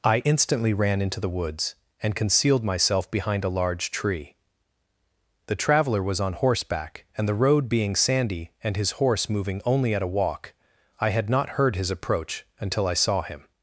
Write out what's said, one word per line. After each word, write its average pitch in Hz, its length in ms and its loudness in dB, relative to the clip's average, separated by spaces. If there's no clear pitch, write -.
I 117 200 2
instantly 127 500 2
ran 101 280 2
into 95 180 -2
the 95 100 -2
woods, 85 460 -4
and 107 140 -2
concealed 123 480 2
myself 95 480 0
behind 101 320 0
a 95 60 -2
large 90 420 -2
tree. 90 460 -4
The 98 100 -2
traveler 143 460 2
was 98 180 -2
on 95 140 -2
horseback, 87 720 -2
and 107 100 -2
the 104 80 0
road 135 340 2
being 104 280 0
sandy, 107 560 -2
and 101 140 -2
his 104 160 -2
horse 123 360 0
moving 101 360 -2
only 127 300 2
at 95 80 0
a 90 40 -2
walk, 90 460 -2
I 110 100 2
had 107 180 0
not 131 220 0
heard 131 240 2
his 92 160 -2
approach - 560 -4
until 98 260 -2
I 90 80 0
saw 95 280 0
him. 76 260 -14